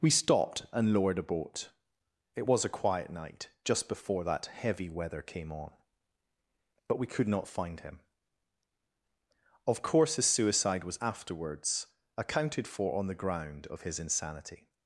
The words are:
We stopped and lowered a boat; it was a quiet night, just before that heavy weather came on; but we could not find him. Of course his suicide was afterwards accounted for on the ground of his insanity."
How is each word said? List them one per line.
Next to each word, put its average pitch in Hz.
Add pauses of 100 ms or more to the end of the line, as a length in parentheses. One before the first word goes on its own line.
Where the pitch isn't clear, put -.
We 160
stopped -
and 110
lowered 95
a 90
boat; - (680)
it 117
was 123
a 104
quiet 92
night, 80 (160)
just -
before 95
that 82
heavy 98
weather 82
came 80
on; 76 (1120)
but 120
we 127
could 120
not 101
find 85
him. 73 (1700)
Of 123
course 156
his 127
suicide 101
was 90
afterwards 82 (280)
accounted 147
for 92
on 98
the 95
ground 78
of -
his 82
insanity." 78 (180)